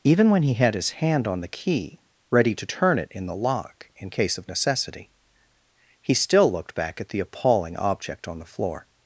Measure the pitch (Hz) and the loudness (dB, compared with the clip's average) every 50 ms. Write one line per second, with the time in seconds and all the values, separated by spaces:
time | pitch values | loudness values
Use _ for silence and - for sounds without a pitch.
0 | _ 139 160 185 220 220 208 185 151 139 120 107 127 113 107 95 - - - - | _ 4 4 6 6 4 4 4 4 2 2 4 2 2 2 0 -4 -4 -4 -2
1 | 156 160 160 143 113 110 92 90 87 90 - - - 185 170 117 85 - - _ | 0 0 0 0 0 -2 -4 -4 -6 -8 -12 -6 -4 -2 -2 -2 -4 -6 -12 _
2 | _ _ _ _ _ _ 123 120 120 120 104 - - - - - 185 185 165 107 | _ _ _ _ _ _ 4 4 4 4 0 -2 -8 -10 -4 0 2 2 2 0
3 | - - - 98 92 90 87 98 110 127 135 110 - - _ _ - _ _ - | -2 -6 -8 -8 -6 -6 -6 -2 -2 -2 -2 -2 -6 -10 _ _ -20 _ _ -14
4 | 98 95 - - 107 90 - - 90 - 92 - - 143 135 - - - - - | -14 -8 -2 -2 0 0 0 -4 -6 -6 -4 0 0 0 0 -2 -4 -6 -10 -16
5 | - _ _ _ _ _ _ _ _ _ _ _ _ _ _ _ _ _ _ _ | -18 _ _ _ _ _ _ _ _ _ _ _ _ _ _ _ _ _ _ _
6 | _ - 131 - - - - 196 196 131 90 82 80 - - - 80 82 - - | _ 0 0 0 2 4 4 4 4 4 2 -4 -8 -8 -6 -6 -6 -6 -6 -12
7 | - - - 101 90 - - - - 131 120 101 85 82 85 - 95 101 95 - | -12 -6 -6 -6 -6 -6 -10 0 2 2 2 2 0 -4 -6 -2 -2 -2 -2 -2
8 | - - 73 - - - 82 80 82 - - - 104 90 76 76 - _ _ _ | -6 -12 -10 -10 -10 -12 -12 -12 -14 -14 -8 -6 -6 -4 -6 -8 -12 _ _ _
9 | _ | _